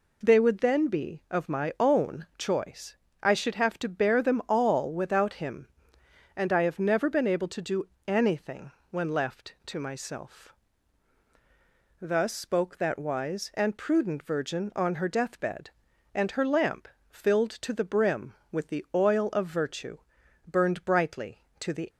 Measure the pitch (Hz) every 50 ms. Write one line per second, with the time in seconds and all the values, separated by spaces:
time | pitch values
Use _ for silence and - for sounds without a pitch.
0 | _ _ _ _ - 226 226 220 226 233 214 190 - 247 262 294 311 269 196 156
1 | 131 - 160 156 _ _ - 180 165 - 147 135 143 160 - _ 233 269 294 226
2 | 139 - - 151 160 _ _ - - - 185 135 - - - - - - - _
3 | _ _ _ _ - 196 208 196 - 247 - - 233 226 - - - 214 180 -
4 | 208 202 226 247 233 254 254 233 - - 220 226 247 226 170 131 143 143 156 170
5 | 185 180 196 196 202 208 - - 165 135 110 - - _ _ _ _ _ _ _
6 | _ _ _ - _ _ _ 190 196 185 190 175 170 175 165 - 190 202 214 220
7 | 285 302 - 302 262 208 185 175 190 180 - 208 180 - 190 196 - _ _ _
8 | _ - 196 220 240 220 165 147 _ - 131 139 - 139 _ _ _ _ - 175
9 | 175 156 151 151 135 127 - - _ - - _ _ - - 165 139 135 135 127
10 | - - 151 120 - - - - - - _ _ _ _ _ _ _ _ _ _
11 | _ _ _ _ _ _ _ _ _ _ _ _ _ _ _ _ _ _ _ _
12 | 190 160 170 165 175 226 - - - _ 190 175 180 180 - _ 180 160 - -
13 | 147 151 139 131 131 147 180 196 - - - - 208 214 208 - - - 311 330
14 | 262 190 156 143 - - 160 143 139 - 170 170 196 208 _ - 180 175 175 151
15 | 185 180 - 226 240 247 - _ - 113 - - - - _ _ _ _ _ _
16 | _ _ _ 202 202 196 - 262 269 269 285 320 302 160 135 - _ - _ _
17 | _ _ - - - 208 202 214 233 220 - - - - 226 226 208 180 - 208
18 | 220 202 151 110 104 131 - _ _ _ - 160 151 _ 160 147 - _ - 180
19 | 190 208 208 214 214 208 - 208 196 170 160 170 156 147 - - - - - -
20 | _ _ _ _ _ _ _ _ _ 170 - 185 180 180 180 - _ - 185 180
21 | 170 - - 139 113 95 - _ _ _ _ _ - - 156 147 165 - _